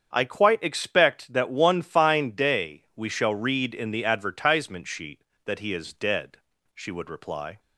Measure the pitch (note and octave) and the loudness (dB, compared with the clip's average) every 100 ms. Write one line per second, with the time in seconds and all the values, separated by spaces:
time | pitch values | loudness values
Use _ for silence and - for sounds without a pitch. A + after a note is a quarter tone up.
0 | _ A#2+ C3 - G#3 A3+ E3+ B2 - F3+ | _ -2 -2 4 4 4 -2 -6 0 4
1 | D#3 - - B2+ B2+ C3 E3+ F3+ D#3+ E3 | 4 2 -4 -2 -2 4 4 4 2 4
2 | D#3 D#3 C3+ G2+ C#3 A#2+ D#2+ D2 _ - | 4 4 -2 0 0 0 -2 -10 _ -10
3 | A2 - A2+ G#2 A#2+ C3+ B2+ - A2+ G#2+ | -8 0 0 0 -2 -2 -2 -4 -4 -2
4 | G#2+ A2 G2+ - D3 D#3+ - F#2 - - | 0 0 -2 -2 0 0 -2 -12 -12 -12
5 | D#2 C#2+ _ _ - G2 G#2 F2+ D#2 - | -12 -16 _ _ -10 -8 -6 -6 -8 -6
6 | G#2 F#2+ C2+ _ _ _ _ - - F2 | -2 -2 -6 _ _ _ _ -14 -10 -10
7 | E2 D#2+ - D2+ D2+ G#2 _ | -10 -12 -10 -10 -10 -14 _